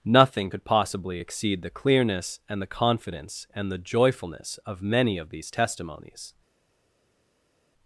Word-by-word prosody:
Nothing 120 -3 +7
could 95 +1 -9
possibly 95 -5 0
exceed 95 +1 -3
the 85 - -8
clearness 120 -10 +2
and 105 -1 -5
the 95 - -6
confidence 115 - -2
and 100 -2 -4
the 95 - -4
joyfulness 115 -2 0
of 100 -3 -9
many 110 -1 +2
of 80 -1 -10
these 80 +2 -11
testimonies. 90 -10 -4
100 Hz, 130 wpm, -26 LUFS, 90-115 Hz, -, Nothing